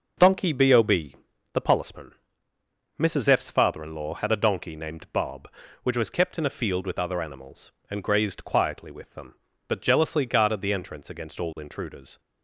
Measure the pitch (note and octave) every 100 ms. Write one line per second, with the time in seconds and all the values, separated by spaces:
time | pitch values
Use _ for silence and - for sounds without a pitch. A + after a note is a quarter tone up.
0 | _ _ F#3 F#3+ F#3 C3 C3+ B2 A2 F#2+
1 | D2 - _ _ _ - - G#2+ C#2+ -
2 | C2+ _ _ _ _ _ _ _ _ -
3 | E3 D3 A#2 C3 - - G#2+ E2+ D#2 D#2
4 | D2+ E2 G#2+ G#2+ A2 F#2+ - D#2 D#2+ D#2+
5 | - G2+ D2+ C#2 - - - - B2+ A#2+
6 | A2 - F#3 - D3 - A2 F2+ F#2 F2
7 | F2+ F2 D#2+ C2+ C2+ C2 - _ _ G#2
8 | G2+ G#2 G#2+ - - B2 E2 D2+ D#2+ D2
9 | - - C2+ _ _ _ _ G#2 - C3
10 | D#3 - B2 A#2+ G#2+ G#2 G2 G2+ E2+ D2+
11 | - E2+ D#2+ - E2+ D#2+ D2+ - E2+ C#2+
12 | C#2 - _ _